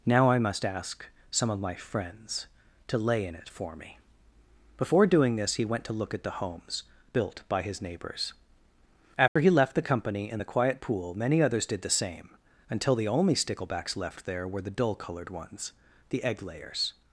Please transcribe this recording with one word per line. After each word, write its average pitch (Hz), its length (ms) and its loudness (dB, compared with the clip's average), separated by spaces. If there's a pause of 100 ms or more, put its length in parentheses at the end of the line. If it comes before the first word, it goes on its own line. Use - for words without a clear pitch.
Now 123 260 8
I 123 80 6
must 104 260 0
ask 95 400 -6 (240)
some 117 220 0
of 101 80 -2
my 92 160 -4
friends 107 720 -8 (400)
to 127 100 -2
lay 110 280 0
in 85 100 -8
it - 120 -18
for 82 280 -10
me." - 240 -16 (760)
Before 170 300 6
doing 147 300 6
this, 104 200 -2
he 117 100 0
went 113 180 -4
to - 100 -8
look 107 220 -4
at 101 80 -10
the 98 140 -6
homes - 460 -8 (300)
built 107 340 -2
by 95 140 0
his 98 220 -8
neighbors. - 500 -8 (840)
After 135 220 4
he 185 100 8
left 143 240 4
the 160 120 0
company 107 440 -2
in 113 80 -4
the 101 80 -4
quiet 127 340 0
pool, 90 360 -4
many 135 280 2
others 113 240 2
did 101 140 -4
the 87 80 -10
same, - 480 -4 (340)
until 120 240 2
the 110 140 0
only 151 260 4
Sticklebacks - 640 -4
left 87 280 -8
there 90 220 -6
were 95 140 -6
the 98 100 -8
dull 107 240 -2
colored 87 360 -10
ones, - 420 -12 (380)
the 127 120 -4
egg 113 200 -4
layers. - 500 -6 (200)